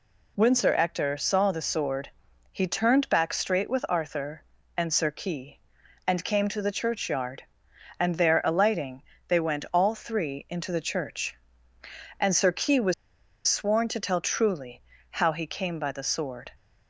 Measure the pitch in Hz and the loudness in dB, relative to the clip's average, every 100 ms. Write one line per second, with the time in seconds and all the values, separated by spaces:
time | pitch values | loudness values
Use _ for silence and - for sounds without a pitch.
0 | _ _ _ - 226 247 180 - 165 - | _ _ _ 2 4 6 4 2 0 0
1 | 143 143 - 190 202 160 - 160 143 135 | -2 -2 0 2 2 0 -2 -2 -2 -2
2 | 139 - _ _ _ - 185 - 226 269 | -6 -18 _ _ _ -4 -4 0 4 4
3 | 269 170 165 - - 185 202 254 - 175 | 4 0 0 -4 -2 -2 0 -2 0 -2
4 | 156 151 143 156 _ _ _ - 170 - | -2 -6 -6 -10 _ _ _ -4 -2 0
5 | 156 - 196 151 135 - _ _ _ _ | -2 -2 -6 -6 -8 -20 _ _ _ _
6 | - 185 - 208 202 214 202 - 233 233 | -2 -2 0 0 0 0 -4 -2 -4 -4
7 | - 139 127 131 - _ _ - - - | -4 -2 -4 -8 -18 _ _ -20 -20 -2
8 | 180 165 170 160 - 165 214 196 135 131 | -2 4 4 4 4 4 2 2 -6 -10
9 | - - _ 175 160 147 - 175 196 226 | -18 -20 _ 0 2 -4 0 2 2 0
10 | - 220 156 139 - 175 165 170 - 185 | -4 -4 -2 -6 -8 -6 -2 -4 -2 -4
11 | 143 - - - _ _ _ _ - - | -4 -6 -8 -8 _ _ _ _ -20 -18
12 | - - 196 180 190 - - 277 196 170 | -20 -2 2 4 2 2 2 2 2 -2
13 | _ _ _ _ - - 202 220 233 226 | _ _ _ _ -4 -2 0 0 0 -4
14 | - 180 - - 220 165 127 123 _ - | -2 -2 -2 2 2 0 -8 -16 _ -20
15 | _ - 170 160 160 - 185 165 147 139 | _ 0 0 0 -8 -4 -4 -2 -4 -4
16 | 131 - 143 123 - - _ _ | -4 -4 -4 -6 -14 -20 _ _